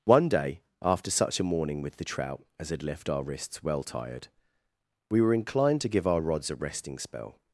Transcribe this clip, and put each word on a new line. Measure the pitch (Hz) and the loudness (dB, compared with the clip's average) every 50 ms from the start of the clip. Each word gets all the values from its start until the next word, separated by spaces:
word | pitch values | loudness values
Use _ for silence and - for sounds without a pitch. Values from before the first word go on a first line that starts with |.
| _ | _
"One | 110 120 143 170 156 | 8 6 8 8 4
day, | 101 78 69 69 71 - _ _ _ _ | 2 2 2 -2 -6 -8 _ _ _ _
after | - 87 92 92 - - | 0 0 0 0 0 -4
such | - - - - - - | 0 0 0 0 0 -2
a | 95 | 0
morning | 90 85 82 80 73 73 73 | 0 0 0 0 -2 -4 -6
with | 71 73 - | -6 -8 -8
the | - 80 | -8 -8
trout | - - - 67 67 67 - _ _ _ - | -6 -6 -6 -6 -6 -8 -10 _ _ _ -14
as | 80 76 | -6 -6
had | 82 71 73 | -6 -4 -4
left | 73 73 76 - - | -6 -6 -6 -4 -4
our | 73 69 | -2 -2
wrists | 69 71 71 69 - - - - | -4 -4 -8 -8 -10 -12 -12 -6
well | - 78 76 71 67 | -4 -2 -2 -2 -4
tired, | - - 62 60 62 62 64 - - _ _ _ _ _ _ _ _ _ _ _ _ _ _ _ _ | -6 -8 -8 -8 -8 -10 -12 -14 -16 _ _ _ _ _ _ _ _ _ _ _ _ _ _ _ _
we | 107 113 | 4 4
were | 113 113 117 | 6 6 4
inclined | 113 107 - - 135 139 143 151 147 | 2 0 0 0 2 4 4 2 2
to | - | 0
give | 113 107 98 85 | 2 0 2 4
our | 92 87 82 | 4 2 2
rods | 80 80 80 76 71 - | 2 0 -2 -2 -2 -6
a | 76 | -6
resting | 62 76 71 71 - - 76 67 | -6 -6 -8 -8 -8 -10 -10 -10
spell. | 64 - - - 58 57 50 - _ _ _ | -10 -12 -12 -10 -12 -12 -12 -16 _ _ _